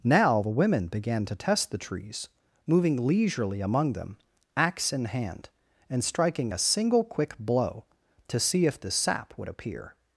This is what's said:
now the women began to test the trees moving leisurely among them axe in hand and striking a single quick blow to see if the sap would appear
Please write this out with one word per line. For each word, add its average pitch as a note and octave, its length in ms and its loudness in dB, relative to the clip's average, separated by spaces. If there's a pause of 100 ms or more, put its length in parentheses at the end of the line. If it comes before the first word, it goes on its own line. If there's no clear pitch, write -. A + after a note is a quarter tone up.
now C3 380 6
the G#2 80 -2
women B2 380 2
began G#2+ 380 -2
to G2+ 100 -6
test - 360 -2
the G#2 60 -4
trees - 520 -10 (360)
moving D#3 380 4
leisurely B2+ 580 0
among B2 320 0
them F2+ 220 -8 (400)
axe D#3+ 380 0
in B2+ 120 -2
hand A#2 440 -6 (400)
and B2+ 140 -2
striking D#3 500 0
a G2 60 -4
single A#3 440 2
quick D3+ 380 -4
blow A2+ 460 0 (420)
to A#2+ 100 -2
see F3 280 2
if C#3+ 120 0
the - 120 -8
sap - 480 -2
would G#2+ 100 -8
appear - 460 -10 (220)